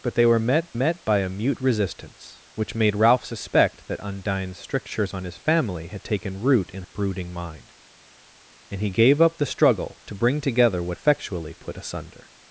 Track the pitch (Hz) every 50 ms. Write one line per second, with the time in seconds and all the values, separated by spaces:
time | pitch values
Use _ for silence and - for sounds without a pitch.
0 | - 127 - - 120 117 117 113 113 117 135 160 170 - - 117 127 156 175 -
1 | - - 107 101 95 92 95 98 110 135 127 - 127 131 117 107 101 90 - -
2 | - 78 - - - - - - - - _ - 110 - - 113 110 107 101 104
3 | 110 113 123 127 - - 120 - - - - 160 113 92 - - - - 95 -
4 | - 101 98 98 92 104 95 95 95 92 92 - - - - 131 - - - -
5 | 104 95 - 92 92 90 - - - - 160 165 139 104 90 82 82 87 - 95
6 | _ - 110 98 - 98 95 95 107 135 143 107 90 - - 98 90 - - 107
7 | 101 98 92 92 87 87 90 87 87 85 80 76 - - - - - - - _
8 | - - - - _ - _ _ _ - - - - - 101 95 107 101 92 110
9 | 113 127 143 147 165 165 - - 147 - - - 156 135 113 92 82 - - -
10 | - - 107 98 117 120 139 151 - 135 117 123 120 113 92 90 87 87 87 -
11 | - 151 147 - - - 98 85 82 76 - _ - - - - - - - 85
12 | 80 80 - - - - - - - -